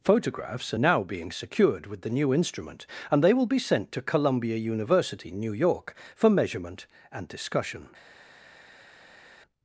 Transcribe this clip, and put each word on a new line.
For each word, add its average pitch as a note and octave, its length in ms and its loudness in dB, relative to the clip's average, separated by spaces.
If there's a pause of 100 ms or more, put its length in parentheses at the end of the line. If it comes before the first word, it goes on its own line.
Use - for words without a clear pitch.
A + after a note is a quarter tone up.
Photographs C3 680 0
are A2 60 -2
now C#3 260 4
being F2 300 -8
secured A2 560 0
with G2 140 -12
the A2+ 80 -6
new C3 220 0
instrument, G#2+ 540 -2 (240)
and D3 140 4
they G3 100 6
will B3+ 140 2
be C4 100 0
sent B2 320 0
to B2 120 -6
Columbia B2+ 540 0
University, A2+ 760 -2
New G#2 220 -4
York, C#3 420 0 (180)
for A3+ 160 6
measurement G2 560 0 (240)
and F#2 180 -10
discussion. - 600 -6 (1800)